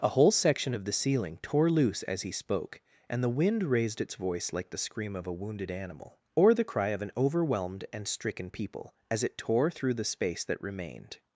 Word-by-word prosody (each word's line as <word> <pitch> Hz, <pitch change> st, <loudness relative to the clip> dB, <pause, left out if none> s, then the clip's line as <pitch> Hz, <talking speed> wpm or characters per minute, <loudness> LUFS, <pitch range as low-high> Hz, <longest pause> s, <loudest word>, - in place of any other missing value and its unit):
A 105 Hz, -, +5 dB
whole 135 Hz, -, +8 dB
section 155 Hz, -, +4 dB
of 105 Hz, -5 st, -5 dB
the 100 Hz, -, -3 dB
ceiling 115 Hz, -11 st, +1 dB
tore 155 Hz, +3 st, +4 dB
loose 150 Hz, -, +3 dB
as -, -, -3 dB
he -, -, -6 dB
spoke, -, -, -4 dB, 0.3 s
and 120 Hz, +1 st, -2 dB
the 125 Hz, -, +3 dB
wind 185 Hz, -, +2 dB
raised 115 Hz, -, +1 dB
its -, -, -5 dB
voice 90 Hz, -3 st, -3 dB
like -, -, -5 dB
the -, -, -9 dB
scream 105 Hz, -3 st, -4 dB
of 90 Hz, 0 st, -7 dB
a 90 Hz, -, -3 dB
wounded 100 Hz, +1 st, -7 dB
animal, 90 Hz, 0 st, -9 dB, 0.2 s
or 205 Hz, +9 st, +8 dB
the 230 Hz, -, +2 dB
cry 100 Hz, -, -1 dB
of 105 Hz, -1 st, -2 dB
an 100 Hz, -, -7 dB
overwhelmed 130 Hz, -, 0 dB
and 105 Hz, -1 st, -8 dB
stricken 90 Hz, -, -3 dB
people, -, -, -9 dB, 0.2 s
as -, -, +1 dB
it -, -, -2 dB
tore 120 Hz, +8 st, +2 dB
through 130 Hz, -7 st, -1 dB
the 115 Hz, -2 st, -3 dB
space 90 Hz, -5 st, -1 dB
that -, -, -3 dB
remained. 90 Hz, -10 st, -9 dB
110 Hz, 215 wpm, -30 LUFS, 95-140 Hz, 0.3 s, whole